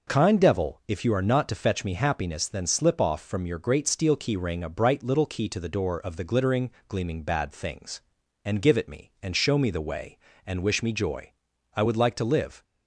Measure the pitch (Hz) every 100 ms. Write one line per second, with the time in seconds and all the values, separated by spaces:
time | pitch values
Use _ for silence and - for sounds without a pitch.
0 | - 135 175 214 175 95 76 - - 101
1 | 120 101 95 135 - 110 120 101 101 90
2 | 143 135 90 78 - 101 87 - 160 165
3 | 90 76 - 98 87 85 120 143 143 -
4 | 160 143 - 98 87 85 85 85 117 143
5 | 120 135 147 - 107 92 85 101 92 85
6 | 95 82 90 117 131 127 127 _ _ 98
7 | 87 82 76 80 73 - 87 65 - -
8 | _ _ _ _ 104 104 139 117 - 78
9 | - _ 98 87 - 147 127 85 76 73
10 | 65 _ _ _ - 92 98 98 113 104
11 | 92 65 - _ _ _ _ 107 110 110
12 | 120 - 117 143 69 - _ _